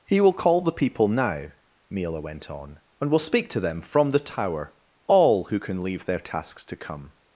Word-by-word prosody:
"He 195 Hz, -, +3 dB
will 195 Hz, -2 st, +7 dB
call 175 Hz, -1 st, +3 dB
the 165 Hz, -2 st, 0 dB
people 125 Hz, -8 st, +1 dB
now," 105 Hz, -, -2 dB, 0.4 s
Miela 85 Hz, -5 st, -5 dB
went 75 Hz, -2 st, -12 dB
on, 70 Hz, +1 st, -14 dB, 0.2 s
"and 145 Hz, +1 st, -2 dB
will 160 Hz, -, +5 dB
speak 225 Hz, +9 st, +2 dB
to -, -, -2 dB
them 85 Hz, 0 st, -4 dB
from 145 Hz, -, +2 dB
the 145 Hz, -, +3 dB
tower 85 Hz, -, -5 dB, 0.3 s
all -, -, +6 dB
who 105 Hz, -, -3 dB
can 95 Hz, -2 st, -7 dB
leave 95 Hz, 0 st, -6 dB
their -, -, -2 dB
tasks -, -, -6 dB
to -, -, -10 dB
come. 70 Hz, -2 st, -13 dB
100 Hz, 205 wpm, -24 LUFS, -, 0.4 s, will